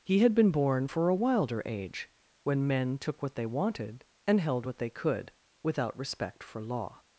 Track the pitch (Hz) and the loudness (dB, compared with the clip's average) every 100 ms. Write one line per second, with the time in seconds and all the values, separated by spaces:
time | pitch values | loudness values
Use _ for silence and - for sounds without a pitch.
0 | - 196 233 220 214 151 139 131 135 165 | 2 4 6 6 4 4 2 2 0 0
1 | 170 185 247 247 127 113 - 107 95 - | 2 2 2 2 0 -2 -4 -6 -6 -10
2 | - _ _ _ 147 139 139 135 127 135 | -14 _ _ _ -2 0 2 0 -2 -4
3 | - - 139 - 113 123 208 - 107 120 | -6 -6 -6 -4 -4 -2 -2 -2 -8 -10
4 | _ _ - 208 160 127 120 - 117 - | _ _ 2 2 4 0 -2 -4 -6 -2
5 | 160 104 98 _ _ _ 160 - 113 - | -2 -2 -6 _ _ _ -4 -2 -4 -4
6 | 135 - 92 - - 113 110 120 101 - | -10 -6 -8 -8 -14 -10 -6 -6 -6 -10
7 | _ | _